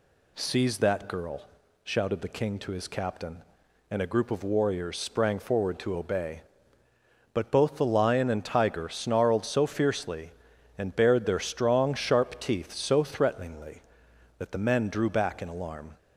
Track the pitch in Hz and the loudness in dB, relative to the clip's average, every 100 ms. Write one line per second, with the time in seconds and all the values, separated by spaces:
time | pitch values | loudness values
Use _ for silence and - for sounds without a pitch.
0 | _ _ _ - - 127 127 104 104 101 | _ _ _ -10 -2 0 0 2 2 2
1 | - 92 85 71 - _ _ _ - 120 | -4 -8 -6 -10 -12 _ _ _ -2 0
2 | 95 95 90 - 107 101 - 92 - - | 0 -2 -4 -4 -4 -4 -6 -8 -6 -6
3 | 92 - 85 80 - _ _ _ _ 104 | -6 -6 -10 -10 -18 _ _ _ _ -4
4 | 90 113 117 98 98 107 104 90 87 - | 0 0 0 -4 0 2 2 0 -4 -6
5 | - - 110 101 - 120 95 85 104 87 | -6 0 0 0 0 2 2 -2 -4 -6
6 | 82 98 82 80 - _ _ _ _ _ | -2 -4 -4 -10 -18 _ _ _ _ _
7 | _ _ _ 117 113 139 151 - 135 110 | _ _ _ -4 2 4 4 2 2 4
8 | 107 123 127 107 - 120 110 87 82 - | 4 4 2 0 0 2 2 0 -8 -8
9 | - 113 117 113 - 139 147 - 143 135 | 0 4 4 2 2 0 0 2 0 0
10 | - 82 82 - - _ _ - 95 101 | -8 -8 -10 -18 -20 _ _ -8 -4 4
11 | 113 123 104 90 - - 120 123 135 135 | 6 6 2 -2 -4 0 2 4 2 -2
12 | - 123 127 - - 98 82 - - 139 | 2 2 2 -4 -4 -4 -4 -8 2 2
13 | 151 - 139 - 87 78 76 - _ _ | 2 0 0 0 -12 -12 -14 -16 _ _
14 | _ _ - _ 92 95 110 123 107 104 | _ _ -20 _ -8 -2 0 2 0 0
15 | 113 107 98 - 90 87 85 76 78 78 | 0 0 -2 -4 -10 -8 -8 -10 -14 -20
16 | _ | _